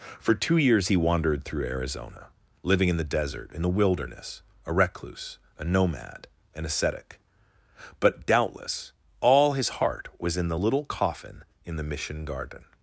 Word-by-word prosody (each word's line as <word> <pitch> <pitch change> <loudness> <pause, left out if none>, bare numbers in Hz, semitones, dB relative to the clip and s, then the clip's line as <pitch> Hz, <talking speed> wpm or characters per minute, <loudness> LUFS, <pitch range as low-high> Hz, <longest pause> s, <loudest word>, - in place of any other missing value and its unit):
For - - +3
two 165 +9 +2
years 115 - +5
he 95 0 +3
wandered 80 -4 +1
through - - -4
Arizona, 65 +1 -6 0.4
living 95 0 +3
in 85 -1 +1
the 80 - -1
desert, 75 -1 -4
in 80 - -7
the 90 - +1
wilderness, 95 -4 -1 0.2
a - - -5
recluse, - - -1 0.2
a 75 - -8
nomad, 90 -2 -1 0.3
an 80 +1 -7
ascetic. 80 0 -2 0.8
But, - - +3
doubtless, - - 0 0.3
all 140 +3 +7
his 135 -2 0
heart - - -1
was 85 0 -2
in 85 -1 -1
the 80 0 -2
little 110 - +1
coffin - - -4 0.2
in 85 -2 -8
the 75 - -5
Mission 75 +1 -6
garden. 75 - -8
85 Hz, 160 wpm, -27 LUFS, 75-105 Hz, 0.8 s, all